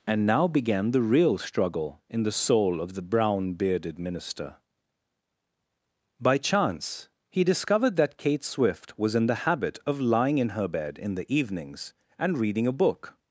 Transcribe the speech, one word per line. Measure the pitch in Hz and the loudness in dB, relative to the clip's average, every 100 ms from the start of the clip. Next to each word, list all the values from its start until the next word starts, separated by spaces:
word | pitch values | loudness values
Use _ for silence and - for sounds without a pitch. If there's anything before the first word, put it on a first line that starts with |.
And | - 110 | -2 0
now | 104 120 175 | 2 4 2
began | 151 117 95 107 | 2 2 0 2
the | 127 | 2
real | 113 135 170 98 | 4 4 4 2
struggle | - - 92 85 76 - _ | -2 0 0 0 -6 -8 _
in | 117 | -4
the | 107 | -2
soul | - - 117 98 85 | -2 2 4 4 0
of | 90 | -4
the | 95 | -8
brown | 87 113 110 98 95 | -2 0 2 0 -2
bearded | 85 98 90 82 80 | -2 0 0 -4 -6
minister. | 87 85 - - 71 - _ _ _ _ _ _ _ _ _ _ _ _ _ _ _ _ | -6 -6 -10 -12 -12 -14 _ _ _ _ _ _ _ _ _ _ _ _ _ _ _ _
By | 123 139 | 2 2
chance | - 202 151 82 - - - _ _ | 2 0 0 -2 -10 -12 -16 _ _
he | 185 | 0
discovered | 175 180 - 214 254 | 2 0 0 2 2
that | 170 147 - | 2 0 0
Kate | 147 147 | -2 -2
Swift | - - 113 87 - - | -4 2 2 2 -12 -2
was | 107 | 0
in | 113 113 | 2 0
the | 117 | 0
habit | - 160 87 - | -2 0 -2 -4
of | - 143 | -6 -2
lying | 123 113 131 147 | 2 2 2 0
in | 117 | -2
her | 101 98 | -2 -4
bed | 82 76 73 | -2 -6 -6
in | 104 | -6
the | 92 - | -6 -2
evenings | 143 120 90 71 71 - _ _ - | -2 -2 -6 -8 -14 -18 _ _ -6
and | 170 156 | -4 0
reading | 110 104 120 | -2 0 -2
a | |
book. | 135 180 87 - _ _ | 2 0 0 -14 _ _